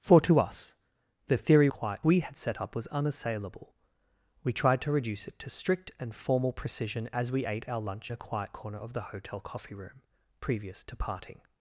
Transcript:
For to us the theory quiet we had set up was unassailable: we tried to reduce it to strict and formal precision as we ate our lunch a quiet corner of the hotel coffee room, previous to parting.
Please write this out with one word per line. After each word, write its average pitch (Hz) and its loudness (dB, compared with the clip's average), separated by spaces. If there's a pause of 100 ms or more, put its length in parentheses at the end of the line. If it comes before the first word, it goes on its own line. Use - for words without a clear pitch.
For 175 10
to 156 6
us - -4 (520)
the 165 4
theory 147 6
quiet 107 -4
we 170 6
had - -10
set - -4
up 101 -6
was 117 -4
unassailable: 117 -4 (680)
we 123 0
tried 131 2
to 147 -2
reduce 117 -2
it - -16
to 123 -10
strict - -2
and 117 -8
formal 127 0
precision 113 -4
as 123 -2
we 131 0
ate 110 -4
our 120 -4
lunch 104 -6
a 113 -6
quiet 101 -6
corner 104 -10
of 117 -12
the 117 -4
hotel 101 -10
coffee - -12
room, - -16 (380)
previous 101 -4
to - -12
parting. - -8 (180)